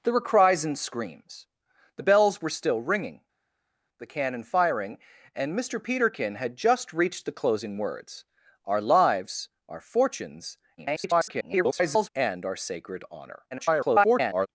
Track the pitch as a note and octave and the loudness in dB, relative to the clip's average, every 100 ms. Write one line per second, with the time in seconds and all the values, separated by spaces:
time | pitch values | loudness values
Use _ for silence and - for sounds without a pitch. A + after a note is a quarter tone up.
0 | - A#3 A#3+ G#3+ F#3 F3 D3+ C#3 - A#2+ | 0 0 4 6 6 6 0 -4 -6 -8
1 | G2+ C#2 _ - - _ _ _ _ - | -8 -12 _ -20 -20 _ _ _ _ -4
2 | - G3+ G#3 F#3 D#3+ - E3 A2+ B2 G3+ | 4 6 6 2 -6 -2 0 0 0 -2
3 | A#2+ C#2+ _ _ _ _ _ _ _ _ | -2 -12 _ _ _ _ _ _ _ _
4 | A#2+ D3+ C3 B2+ A2+ F3+ F3 A#2+ G2+ - | -10 -4 -4 -4 -2 2 2 0 -4 -10
5 | _ - - - C#3 G3 B3 A3+ - B3+ | _ -20 -14 -6 -4 -4 -4 -8 -4 0
6 | A3+ - G#2+ G#2 B2 B2 G#3+ B3 - D#3+ | 0 0 -6 -4 -8 0 2 2 -2 -2
7 | F3+ - - - C3+ G#2+ G#2+ G2+ G2 C2 | -2 -2 -10 -2 0 0 -2 -6 -6 -6
8 | - - _ _ _ _ - G#2 G#2+ F3 | -14 -20 _ _ _ _ -2 -2 4 4
9 | D#3+ G2 F#2 - - _ - E2 - A3+ | 6 2 -4 -12 -14 _ -16 -16 -4 0
10 | C4 - E2+ D#2 - - _ - - - | 0 -2 -12 -12 -16 -18 _ -12 -8 -6
11 | F3+ E3+ - B2+ - F#3 F3+ - D#3 G#3+ | 0 0 0 -6 -2 0 0 0 0 0
12 | G3+ C3 A#2+ F#2 F#2+ F#2 - F2 F2+ F#2 | -2 -2 -2 -2 -6 -8 -8 -10 -8 -12
13 | - D#2+ C2+ - _ C3 - D#3 C3+ A#2+ | -12 -18 -16 -20 _ -4 0 0 4 4
14 | G#3 A#3+ A#2+ F2+ G2 | 4 4 2 0 0